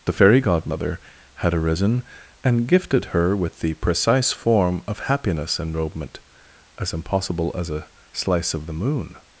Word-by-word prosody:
The - - 0
fairy 110 +7 +8
godmother 85 -10 -1 0.4
had 85 - 0
arisen 90 +9 +1 0.4
and 120 -2 +2
gifted 180 -6 +3
her 85 +2 +1
with 90 -4 -4
the 80 -1 -2
precise 130 +10 +3
form 90 -6 +2
of 105 - -6
happiness 95 - -1
enrobement 80 -3 -5 0.6
as - - -3
impossible 85 0 -2
as 90 -2 -4
a 75 0 -6 0.2
slice 85 -2 0
of 75 -1 -7
the 80 - -8
moon. 125 - -3
90 Hz, 145 wpm, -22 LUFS, 80-115 Hz, 0.6 s, fairy